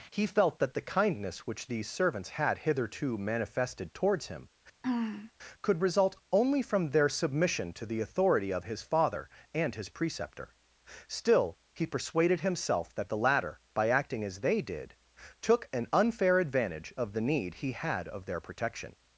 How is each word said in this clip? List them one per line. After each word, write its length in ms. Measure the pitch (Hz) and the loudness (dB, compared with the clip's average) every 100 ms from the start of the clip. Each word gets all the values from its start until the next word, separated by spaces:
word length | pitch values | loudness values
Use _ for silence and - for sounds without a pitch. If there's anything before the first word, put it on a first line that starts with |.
| - | -8
He 140 | - | -2
felt 320 | 208 - 175 - | 2 4 4 4
that 160 | 127 | -2
the 80 | - | -2
kindness 640 | - 185 214 113 98 - | -2 2 2 2 -4 -6
which 220 | - 113 - | -8 -8 -4
these 200 | 117 104 | -4 -4
servants 420 | - 185 117 90 | 0 0 0 -8
had 280 | - 139 95 | -2 0 0
hitherto 640 | 156 135 117 - 143 110 | 0 0 -2 -2 -2 -2
manifested 760 | 98 117 104 - 127 - 180 | -2 -2 -2 -2 -4 -4 -10
towards 360 | - 190 190 - | -2 0 0 -4
him, 200 | 71 - _ - _ 254 240 226 208 214 _ - - | -12 -14 _ -20 _ -4 -2 -2 -6 -14 _ -20 -6
could 200 | - 170 | -2 0
result 340 | 185 196 190 - _ | 2 2 2 -2 _
only 300 | 196 254 285 | 2 2 0
from 300 | - 202 160 | 0 0 2
their 180 | 151 143 | 4 4
submission 640 | - 160 139 175 - 87 | 2 -2 2 0 0 -4
to 120 | - | -6
the 140 | 107 110 | -6 -4
authority 540 | 107 - 190 127 98 | -2 2 4 4 2
of 100 | 90 | -4
his 180 | 104 110 | -4 -10
father 480 | - 160 147 82 67 - - | -2 0 2 -2 -10 -20 -8
and 220 | 156 156 | -4 -4
his 140 | 110 98 | -4 -10
preceptor; 680 | - 165 - 85 - - _ _ _ - - - | -4 -4 -4 -8 -10 -16 _ _ _ -20 -20 -12
still 480 | - 226 208 92 - _ | -2 4 6 4 -4 _
he 100 | - | -6
persuaded 540 | 160 135 - 160 170 175 | -4 -2 0 2 4 4
himself 560 | 185 180 - 95 - | 0 -2 0 0 0
that 160 | - 101 | -6 -4
the 80 | 107 | 2
latter, 440 | 123 139 87 - _ | 2 2 0 -10 _
by 160 | - 110 | 0 2
acting 340 | 131 143 113 | 2 0 -4
as 180 | 104 92 | -4 -2
they 200 | 127 220 | 0 0
did, 340 | 131 78 65 - _ - - - | -2 -8 -8 -16 _ -20 -20 -8
took 260 | - 233 - | 2 2 2
an 140 | - 117 | -4 2
unfair 480 | 160 233 220 185 185 | 4 4 2 4 4
advantage 540 | 160 127 104 80 - - | 2 0 0 -4 -10 -6
of 140 | 113 | -4
the 80 | 107 | 0
need 340 | 117 151 92 | 0 0 -2
he 160 | - 139 | -4 -6
had 360 | 117 160 107 80 | -4 -4 -4 -6
of 200 | 98 95 | -8 -6
their 140 | 85 | -6
protection. 540 | - 92 117 - 60 - _ | -6 -4 -4 -4 -14 -16 _